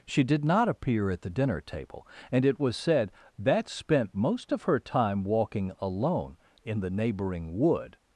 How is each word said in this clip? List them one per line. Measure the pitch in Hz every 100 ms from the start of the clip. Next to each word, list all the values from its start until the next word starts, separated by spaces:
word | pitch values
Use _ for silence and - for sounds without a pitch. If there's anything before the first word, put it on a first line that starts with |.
She | - -
did | 127 151
not | 147 190 233
appear | - - 113 98
at | 90
the | 98
dinner | 87 135 78
table, | - 78 65 - - - -
and | 127
it | 135 135
was | 135
said | - - 151 104 - - -
that | 104 190 -
spent | - - 147 110
most | 98 127 247 -
of | 277
her | - 135
time | - 139 107 101
walking | 95 113 110 107 95 -
alone | 98 92 143 156 69 78 _ _
in | 113 107
the | 92
neighboring | 95 117 98 95 87 82 87
wood. | 160 139 - - _